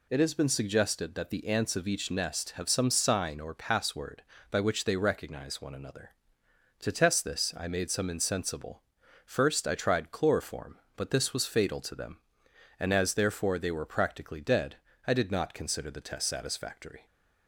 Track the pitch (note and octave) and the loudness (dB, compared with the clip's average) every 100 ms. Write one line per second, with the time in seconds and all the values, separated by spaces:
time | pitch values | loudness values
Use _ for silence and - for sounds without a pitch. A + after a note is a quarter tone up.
0 | _ C3 D#3+ - D3 - G#2 G#2+ G2+ - | _ 2 2 4 2 2 4 4 4 0
1 | E2 E2 E2+ F#2+ - A2 A2 F#2+ F#2 G2 | -4 -6 -4 -4 0 0 2 -2 -2 -2
2 | - F#2 E2+ - - - E2+ - B2+ - | -2 -2 -2 -4 -6 -6 0 2 4 2
3 | - G#2+ E2+ D2+ D#2 D#2+ - A2 - - | 4 2 0 -4 -8 -10 0 0 0 -6
4 | C#2 - _ - - G2+ G#2 - - F#2+ | -10 -12 _ -20 -2 2 2 0 0 2
5 | G2+ G2 - E2+ C#2+ - C#2+ C2+ C2+ - | 2 0 -8 -10 -10 -10 -10 -10 -12 -14
6 | - _ _ _ _ _ _ _ - - | -20 _ _ _ _ _ _ _ -6 4
7 | E3+ - - - - - E2+ F2+ F2+ - | 4 4 0 -2 -2 -2 -4 -2 -2 -2
8 | F#2 E2+ - F#2+ - D2+ - - _ _ | -2 -2 -2 0 -2 -8 -10 -14 _ _
9 | _ - _ - C#3+ - - - - F2 | _ -20 _ 2 2 2 -2 -2 2 2
10 | D#2+ - D#3 G#2 - - - - _ - | 0 2 4 4 0 -10 -12 -18 _ -8
11 | G2 C3 - B2+ - - G2 C#2+ - C2 | 0 2 2 -2 0 2 2 0 -6 -8
12 | A#1+ - _ _ _ - - _ F#2 G2 | -10 -10 _ _ _ -20 -20 _ 2 4
13 | F#2+ - G#2 - G2 F2+ F2 D#2+ D#2 - | 4 4 2 2 0 2 0 -2 -2 0
14 | F#2 - D#2+ D#2 D2+ A#2+ C#2 - _ _ | 0 -2 -10 -8 2 2 2 -10 _ _
15 | - B2+ G2 F#2+ D#2 - D2+ - D2 D2 | 0 0 2 0 -2 -4 -4 -4 -6 -10
16 | - C#2 - C2 B1+ - - - - - | -10 -4 -4 -4 -6 -6 -8 -12 -16 -18
17 | _ _ _ _ | _ _ _ _